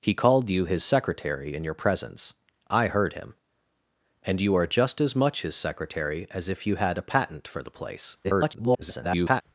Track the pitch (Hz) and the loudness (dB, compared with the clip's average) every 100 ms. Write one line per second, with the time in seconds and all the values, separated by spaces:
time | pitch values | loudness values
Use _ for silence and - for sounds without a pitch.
0 | - 98 123 131 117 92 85 87 - 135 | 0 4 6 6 4 0 2 0 2 2
1 | - - 73 71 71 73 80 78 101 92 | 2 -4 -4 -6 -6 -6 -6 0 0 0
2 | 58 - - - _ _ _ 110 110 101 | -4 -10 -12 -14 _ _ _ 2 2 2
3 | 98 - - - _ _ _ _ _ _ | 0 -2 -14 -18 _ _ _ _ _ _
4 | _ _ - 95 101 95 85 - 127 - | _ _ -2 0 4 4 2 2 2 2
5 | 147 131 143 - 80 - 80 - 78 - | 0 2 0 0 -6 -4 -4 -6 -6 -4
6 | 76 78 - 95 90 92 107 98 95 85 | -4 -4 -6 -6 -4 -4 -2 0 0 -2
7 | - 139 - 76 - - 62 - - - | 0 0 0 -8 -10 -12 -12 -10 -10 -8
8 | - - - 98 151 101 113 123 - - | -12 -8 0 2 2 0 0 0 -2 -8
9 | 87 90 170 131 _ | -2 0 0 -2 _